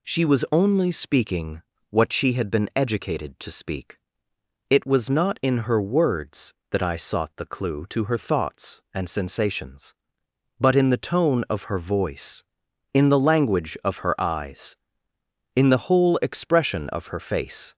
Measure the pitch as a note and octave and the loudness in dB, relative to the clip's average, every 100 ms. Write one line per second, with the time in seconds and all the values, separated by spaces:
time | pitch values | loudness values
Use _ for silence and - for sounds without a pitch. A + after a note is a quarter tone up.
0 | - - D#3+ C3+ - D#3+ G3+ G3 F3+ E3+ | -4 0 4 2 4 2 4 2 2 -2
1 | - C#3 A2+ F2 D#2+ D#2 _ _ _ G#2+ | 0 0 2 -4 -4 -10 _ _ _ 2
2 | A2+ - C3+ B2 G#2 G#2+ G#2 - C3 G#2+ | 2 2 0 0 0 0 0 0 0 -2
3 | - D#2+ D2+ C2+ - - - C#2+ - - | -2 -6 -6 -12 -8 -8 -6 -8 -10 -20
4 | _ _ _ _ _ _ _ C#3 C3+ C3+ | _ _ _ _ _ _ _ 2 4 0
5 | A2+ C#3 F#3+ - C3+ B2 A2+ A2+ G2 C3 | 2 0 0 -2 -2 -2 0 0 2 0
6 | D#3+ E2+ C#2+ - - _ _ G2 F2+ E2+ | 2 0 -6 -8 -8 _ _ -2 -2 -2
7 | - G2 D#2+ - - - F#2+ D2+ F2 A#2 | -2 -2 -4 -8 -12 -6 -6 -6 -6 -6
8 | G#2+ A#2+ - D3 E2+ - - - _ F#2+ | -2 -4 -2 -2 -2 -4 -8 -8 _ -6
9 | F2+ - F2+ - G#2 - C2+ C#2 - _ | -4 -4 -4 -2 -2 -2 -10 -14 -16 _
10 | _ _ _ _ _ _ C3 C3+ C3+ B2 | _ _ _ _ _ _ 2 4 4 2
11 | - F3 E3 B2 - G#2 - G2 E2+ G2+ | 0 0 2 0 -2 -6 -4 -6 -2 -2
12 | F2 C#2 - - _ _ _ _ _ C3+ | -2 -4 -8 -8 _ _ _ _ _ 2
13 | C#3+ C#3 C#3 D#3+ C3 F#2 D#2 - G2 - | 4 4 4 2 2 0 -2 -6 -6 -2
14 | F2+ - F2+ D#2+ C#2+ C2+ - - _ _ | -4 0 -2 -2 -6 -10 -12 -12 _ _
15 | _ _ _ _ _ - C3+ B2+ - F3+ | _ _ _ _ _ 2 4 4 4 4
16 | F3 E3+ - - - E3 - F2 C#2+ F2 | 4 2 0 -4 2 2 2 -4 -6 -8
17 | - E2+ - F#2 B1 - - | -8 -10 -4 -4 -4 -6 -6